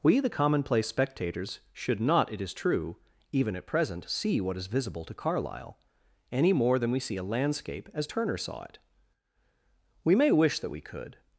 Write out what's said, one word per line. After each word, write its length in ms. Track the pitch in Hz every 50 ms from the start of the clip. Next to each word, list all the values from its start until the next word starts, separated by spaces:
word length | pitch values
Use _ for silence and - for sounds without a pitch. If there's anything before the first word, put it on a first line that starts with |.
| -
We 160 | 151 208 277
the 100 | 269 233
commonplace 580 | - - 147 147 147 147 139 - 127 113 107
spectators 720 | - - - 135 139 - - 95 87 - 90 95 98 - - _ _ _
should 280 | - - - 120 98
not, 300 | 110 135 165 160 120 -
it 100 | 110 95
is 120 | 98 90 -
true, 440 | - - 180 160 92 78 82 87 _ _ _ _ _ _ _
even 240 | - 135 123 110 92
at 120 | 92 -
present 420 | - - 160 170 - 90 87 - -
see 320 | - - - 214 190 113
what 160 | 92 92 92
is 100 | 92 90
visible 380 | 92 104 135 127 107 76 82 82
to 80 | - -
Carlyle, 640 | - - 156 180 151 85 60 50 62 - - - _ _ _ _ _ _ _ _ _ _ _
any 220 | 120 127 156 185 196
more 260 | 143 117 123 127 127
than 120 | 120 117
we 80 | 123 131
see 180 | - - 101
a 60 | 95 92
landscape 640 | 95 110 123 139 147 147 - - - 69 101 - - -
as 140 | 151 151
Turner 320 | - - 226 233 190 101
saw 260 | 87 - - - - -
it. 160 | - - - _ _ _ _ _ _ _ _ _ _ _ _ _ _ _ _ _ _ _ _ _ _ _ _ _
We 120 | 160 180
may 160 | 226 294 302
wish 280 | 208 151 160 151 - -
that 100 | - 87
we 120 | 80 76
could. 360 | - - - 73 60 - - _ _ _ _